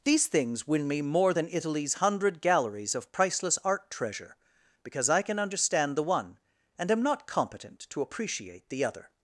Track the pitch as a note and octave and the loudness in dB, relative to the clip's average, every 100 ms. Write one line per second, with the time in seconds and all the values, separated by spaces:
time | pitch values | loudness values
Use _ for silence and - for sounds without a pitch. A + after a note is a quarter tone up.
0 | C#4 D4+ - D#3+ A#2+ A#2 - D#3 C#3+ D3 | 2 2 4 2 0 -4 0 0 2 -2
1 | C#3+ E3 F#3+ E3+ D#3 E3+ D#3 D3+ D3 - | 2 4 4 2 -2 -4 -2 -2 -4 2
2 | G3 G3+ G3+ D#3+ F3 F3 A#2 G#2 G#2 B2+ | 2 2 -2 0 4 4 2 -4 -4 -6
3 | - - F#3+ - F3+ - F#3+ G3 _ - | -6 0 0 0 -2 0 0 -2 _ -6
4 | A2+ G2+ E2+ - _ _ _ _ - C#3 | -4 -4 -12 -20 _ _ _ _ -8 -2
5 | B2 E3+ G3+ G#3 G3+ F#3+ - E3 C#3+ C#3+ | 2 2 2 -2 -2 -2 0 2 2 0
6 | D3+ E3+ F#2 F#2 _ _ _ - F3 A3+ | 0 0 -2 -16 _ _ _ -6 0 2
7 | C4+ C#4 - - A#2+ - - - - - | 2 -2 -2 -2 -2 -6 -16 -18 -10 -6
8 | C3 - G#3 - F#2+ F2+ _ C3 B2+ - | -4 -4 -6 -6 -10 -16 _ -2 -2 -4
9 | - _ | -20 _